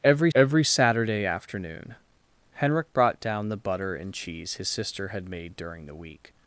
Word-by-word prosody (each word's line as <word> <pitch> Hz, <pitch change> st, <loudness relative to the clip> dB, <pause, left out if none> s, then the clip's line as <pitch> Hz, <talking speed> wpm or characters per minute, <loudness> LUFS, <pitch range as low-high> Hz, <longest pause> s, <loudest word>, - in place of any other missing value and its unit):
Every 145 Hz, +4 st, +6 dB
every 140 Hz, +4 st, +6 dB
Saturday 115 Hz, -6 st, +3 dB
afternoon 90 Hz, -6 st, -7 dB, 0.6 s
Henrik 155 Hz, +3 st, 0 dB
brought 120 Hz, -4 st, +3 dB
down 105 Hz, -1 st, -4 dB
the 110 Hz, -, -4 dB
butter 95 Hz, -2 st, -4 dB
and 95 Hz, +3 st, -10 dB
cheese 85 Hz, 0 st, -8 dB
his -, -, -8 dB
sister 95 Hz, -1 st, -4 dB
had 100 Hz, -3 st, -9 dB
made 85 Hz, -1 st, -12 dB
during 85 Hz, -2 st, -12 dB
the 75 Hz, 0 st, -16 dB
week. 80 Hz, -1 st, -18 dB
100 Hz, 165 wpm, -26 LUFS, 85-125 Hz, 0.6 s, Every